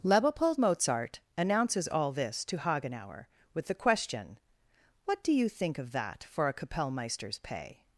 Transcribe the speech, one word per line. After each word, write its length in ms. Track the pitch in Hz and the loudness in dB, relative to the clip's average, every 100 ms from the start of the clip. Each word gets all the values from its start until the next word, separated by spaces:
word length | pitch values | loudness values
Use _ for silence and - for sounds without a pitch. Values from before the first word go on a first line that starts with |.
Leopold 560 | 185 202 277 302 330 285 | 6 6 6 2 2 4
Mozart 640 | 220 170 - 117 120 - _ - | 4 4 2 0 -2 -10 _ -2
announces 520 | 180 208 240 196 160 | 2 2 2 0 0
all 240 | 156 143 | 0 0
this 320 | 135 120 - | 0 -2 -4
to 140 | - 170 | -6 -4
Hagenauer, 680 | 170 147 127 120 98 87 113 _ _ | -2 -2 -4 -8 -10 -14 -16 _ _
with 140 | 160 - | -8 -4
the 80 | |
question: 640 | 185 247 226 - 117 82 104 _ _ _ _ _ _ | 0 2 2 0 -8 -8 -16 _ _ _ _ _ _
"What 200 | - 403 | -4 -2
do 80 | - | 2
you 160 | 285 226 | 2 2
think 280 | - 175 143 | 0 -2 -2
of 140 | 123 | -4
that 320 | 127 107 - | -4 -4 -8
for 240 | - - 143 | -8 0 0
a 60 | |
Kapellmeister's 840 | - - - 139 131 117 - 104 - | 0 -6 -2 -2 -2 -6 -6 -8 -10
pay?" 440 | - 98 71 - _ | -8 -8 -10 -16 _